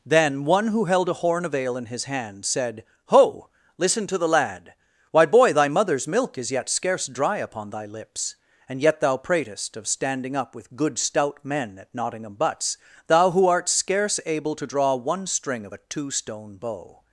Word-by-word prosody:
Then 150 -3 +3
one 195 +7 +3
who 220 0 0
held 185 -1 +2
a 170 - -3
horn 175 0 0
of 170 - -7
ale 130 -3 -2
in 125 - -8
his 120 -1 -6
hand 110 -8 -7
said, 115 +1 -2 0.2
"Ho! - - +5 0.3
listen 185 +4 +1
to 190 +1 -2
the 170 -3 0
lad! 100 - 0 0.4
Why, 160 +1 +7
boy, 240 -1 +7
thy 145 -1 +5
mother's 150 - 0
milk 230 - -1
is 125 0 -5
yet 125 -4 -3
scarce 185 -3 0
dry 140 +10 -1
upon 110 - -8
thy 105 +1 -9
lips, 110 +1 -7 0.3
and 130 +1 -9
yet 155 0 +4
thou 130 -3 +2
pratest 135 - -3
of 110 -1 -12
standing 130 +2 -2
up 130 -3 -4
with 115 -1 -17
good 150 +4 -2
stout 145 -3 0
men 135 -8 -5
at 95 - -21
Nottingham 115 -3 -7
butts, - - -1 0.3
thou 170 +3 +6
who 190 +1 +4
art 180 0 +2
scarce 200 +3 +2
able 155 -1 -3
to 145 -1 -8
draw 135 0 +1
one 155 +9 -4
string 130 - -3
of 100 - -15
a 100 - -14
two 145 -3 -7
stone 105 -5 -6
bow." 115 +3 -11
140 Hz, 200 wpm, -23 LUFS, 120-175 Hz, 0.4 s, Why